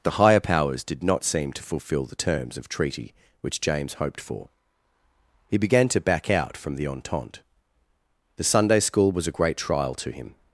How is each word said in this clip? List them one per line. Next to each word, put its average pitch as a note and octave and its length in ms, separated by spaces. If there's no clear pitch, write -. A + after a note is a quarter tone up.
The E2+ 80
higher G#2+ 280
powers D2 440
did D2 200
not F2+ 200
seem C#2+ 300
to - 100
fulfil D2 420
the A#1 100
terms C#2 420
of C2 100
treaty C#2 460
which - 200
James D2 340
hoped D2 240
for. - 300
He G#2+ 100
began B2 320
to G2 120
back F2 300
out F2 260
from C#2+ 200
the C#2+ 120
Entente. C2+ 540
The - 60
Sunday G#2+ 360
School G2 320
was F2 160
a D#2+ 60
great D#2+ 260
trial C#2 380
to - 160
him. B1 240